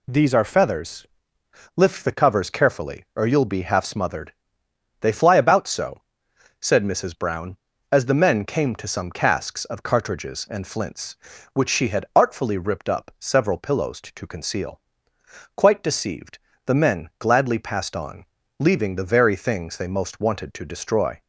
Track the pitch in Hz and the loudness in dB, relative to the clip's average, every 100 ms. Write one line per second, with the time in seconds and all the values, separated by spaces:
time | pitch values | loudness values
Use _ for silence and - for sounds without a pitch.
0 | - 135 147 120 104 - 117 82 85 - | 0 2 4 4 4 2 2 0 -8 -16
1 | _ _ _ _ _ _ - - 180 - | _ _ _ _ _ _ -8 2 2 2
2 | - - 143 101 90 - 139 - 73 - | -4 2 4 4 -2 2 2 2 -10 -10
3 | _ - 113 143 117 98 90 98 - 104 | _ -4 0 2 0 -2 0 0 0 -4
4 | 92 82 - _ _ _ _ _ _ _ | -4 -6 -12 _ _ _ _ _ _ _
5 | 110 107 160 180 127 185 - - 67 - | -2 4 6 6 6 2 2 -6 -6 -8
6 | _ _ _ _ _ _ - 135 101 92 | _ _ _ _ _ _ 2 2 2 -4
7 | 92 82 87 82 90 98 _ _ _ 143 | -6 -4 -6 -4 -10 -14 _ _ _ 0
8 | 123 139 180 113 101 165 139 104 - - | 2 2 2 2 -2 -2 -2 -4 -8 -8
9 | 90 - 131 82 - - - - - 123 | -8 -2 0 0 -4 -12 -10 -10 0 0
10 | - 92 - - - 104 92 113 95 - | 0 -8 -8 -10 -10 -10 -8 -8 -8 -10
11 | - - - - - 135 131 - 120 104 | -16 -18 -20 -20 -6 -2 0 0 -2 -2
12 | - 175 233 - 123 98 92 95 - 92 | 2 4 4 0 -4 -2 -2 -4 -2 -4
13 | - _ - 135 104 87 - 135 65 - | -6 _ 0 2 2 -4 -2 -2 -4 -8
14 | - - - 82 - 104 78 - _ _ | -20 -16 -14 -10 -6 -6 -6 -10 _ _
15 | _ _ _ - - - 196 208 160 - | _ _ _ -20 -18 4 4 4 -4 -4
16 | 107 73 - - _ _ - 135 156 90 | -6 -8 -14 -20 _ _ 0 2 2 0
17 | 76 _ 110 123 131 113 - 101 - 92 | -8 _ 2 2 2 -4 -2 -6 -4 -8
18 | 76 90 - _ _ _ 151 180 104 92 | -10 -14 -20 _ _ _ 0 0 -2 -4
19 | 90 117 117 95 - 101 82 - 90 98 | 0 4 4 2 -4 -4 -6 -8 -4 -4
20 | 90 - 110 104 73 - 82 85 - 110 | -4 -4 -4 -4 -10 -12 -12 -12 -2 0
21 | 76 52 | 0 -4